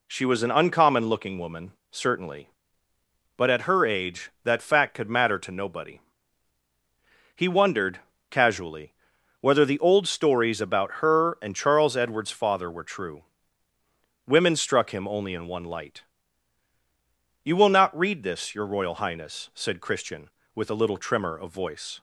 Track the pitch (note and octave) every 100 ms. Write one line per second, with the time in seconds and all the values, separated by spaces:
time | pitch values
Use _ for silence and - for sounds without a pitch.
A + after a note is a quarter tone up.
0 | _ - B2+ A#2+ A#2+ C#3 F3 E3 D#3 B2+
1 | A2+ A2 G2 F#2 E2+ E2 F#2 _ _ -
2 | B2+ A#2+ F2 C#2+ C#2 _ _ _ _ _
3 | _ _ _ - B2+ B2 C#3 F#3 C3 G2
4 | F2+ F2+ - _ A#2+ A#2 - D3+ C#3 -
5 | G#2+ A#2+ A#2+ G2 - F#2 G2 E2+ D2 -
6 | _ _ _ _ _ _ _ _ _ _
7 | _ _ _ _ F3+ F3+ G3+ A#2 F#2+ F2+
8 | _ _ _ C3+ A#2+ F#2+ E2+ D#2 D#2 _
9 | _ _ _ _ C3 C#3 C#3 C#3+ F3 G3
10 | F3 - D#3 B2 A#2 G#2+ G2 G2+ G2 -
11 | D#3 D#3 E3 - G#2+ F#2 C#3+ D3 D3+ B2
12 | A#2+ A2 G#2 - A2 G2 F2 E2+ D#2+ -
13 | F2+ D2 _ _ _ _ _ _ _ _
14 | _ _ - D3 F3+ D#3 - B2+ A2 G2+
15 | G2 G#2 G2 F2+ E2+ F2+ E2+ E2+ D2 -
16 | _ _ _ _ _ _ _ _ _ _
17 | _ _ _ _ D3 F3 G#3 F#3+ F#3+ D3+
18 | F#3+ F3+ F#2+ E2+ - G2+ G#2 G2+ F2+ E2+
19 | G2+ E2 D2+ - - - - F2+ - G2+
20 | - D#2+ D2 _ _ - G#2+ G#2+ A2 F#2+
21 | - A#2 F2+ D#2+ F2+ F#2 F2+ D2 - -